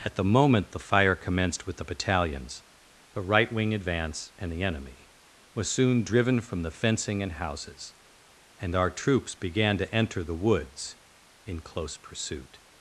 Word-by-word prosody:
At 105 - -5
the 100 - 0
moment 115 - +5
the - - -8
fire 100 -2 +5
commenced 90 -3 -2
with - - -7
the - - -9
battalions, 80 -10 -2 0.5
the 105 - -5
right 105 +5 +4
wing 110 -1 0
advance, 85 -5 -4
and 90 -5 -7
the 85 +3 -5
enemy 70 -8 -6 0.4
was - - -2
soon 125 -3 +3
driven 120 +3 +3
from 100 -6 -6
the 80 - -5
fencing 105 +1 0
and 95 - -5
houses, 80 -5 -9 0.7
and 90 -3 -5
our 90 -1 +3
troops 125 +6 0
began 105 +2 +1
to 95 - -4
enter 110 -4 +1
the 85 0 -6
woods 110 +7 -1 0.5
in 80 - -9
close - - -8
pursuit. - - -9
95 Hz, 165 wpm, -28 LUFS, 85-110 Hz, 0.7 s, moment